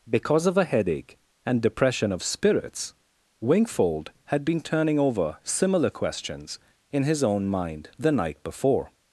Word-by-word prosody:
Because 150 - +2
of 195 0 +2
a 195 - +6
headache 110 -9 -1 0.3
and 125 -1 +1
depression 115 -2 +2
of 90 -2 -4
spirits, - - 0 0.5
Wingfold 115 - +2 0.2
had 145 0 -1
been 165 0 0
turning 155 0 +1
over 140 -3 +1
similar 190 -1 +2
questions 75 0 -6 0.4
in 140 -1 +2
his 150 0 +1
own 100 -4 +1
mind 85 -6 -4
the - - +3
night - - -2
before. - - 0
135 Hz, 145 wpm, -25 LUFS, 100-155 Hz, 0.5 s, a